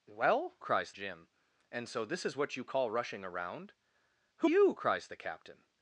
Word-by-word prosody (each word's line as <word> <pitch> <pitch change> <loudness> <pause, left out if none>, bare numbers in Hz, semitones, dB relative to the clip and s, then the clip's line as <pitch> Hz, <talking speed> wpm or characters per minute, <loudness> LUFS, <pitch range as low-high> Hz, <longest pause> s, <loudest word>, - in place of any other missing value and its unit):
"Well!" 355 0 +2
cries - - 0
Jim; 95 -4 -9 0.4
"and 120 -1 -6
so 110 - -3
this 180 +4 -4
is 140 - -3
what 145 -1 0
you 125 - -6
call 135 0 0
rushing 120 -5 -3
around?" 90 - -7 0.6
"Who 330 - +5
you?" 370 +3 +8
cries - - 0
the - - -12
captain. - - -10
125 Hz, 175 wpm, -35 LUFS, -, 0.6 s, you